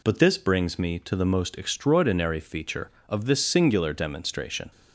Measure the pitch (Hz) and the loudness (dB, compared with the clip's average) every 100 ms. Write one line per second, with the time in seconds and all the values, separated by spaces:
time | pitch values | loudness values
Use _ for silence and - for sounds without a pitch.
0 | - 104 175 190 - 92 87 - 87 85 | 0 4 4 4 0 2 0 -2 -4 -4
1 | - 95 92 92 87 - - - 139 165 | -4 0 2 2 -2 -6 -8 -4 2 4
2 | 147 90 82 80 - 80 78 - - _ | 4 2 0 -4 -6 -10 -8 -8 -10 _
3 | _ 104 117 135 - 175 165 104 80 73 | _ -4 0 0 2 4 4 4 0 -2
4 | 78 73 87 - 65 - - _ _ | -6 -4 -8 -8 -8 -10 -10 _ _